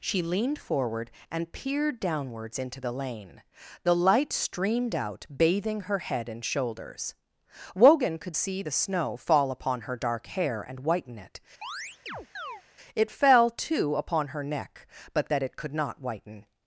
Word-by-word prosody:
She 185 -4 0
leaned 210 - 0
forward 115 - -2 0.2
and 165 +1 -4
peered 285 -1 -2
downwards 130 - -4
into 130 0 -6
the 125 -1 -3
lane. 120 -7 -8 0.4
The 175 0 +5
light 190 +11 +4
streamed 230 +6 0
out, 105 -4 -5
bathing 200 +8 +2
her 200 +1 -1
head 120 -8 -4
and 115 0 -9
shoulders. 120 -5 -3 0.6
Wogan 255 - +8
could 165 -1 -5
see 190 +3 0
the 155 -6 -6
snow 180 -2 +1
fall 140 +1 +3
upon 130 -1 -3
her 125 +4 -5
dark 120 -1 -3
hair 145 - -2
and 130 +5 -11
whiten 145 -5 -1
it; 95 -3 -15 1.5
it 220 0 +2
fell, 245 -1 +7
too, 230 - -1
upon 155 -4 0
her 145 +1 -6
neck, 145 0 -7 0.3
but - - 0
that 145 -3 +1
it 130 - -4
could 150 -1 -7
not 150 -6 -3
whiten. 110 -4 -9
150 Hz, 155 wpm, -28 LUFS, 125-195 Hz, 1.5 s, Wogan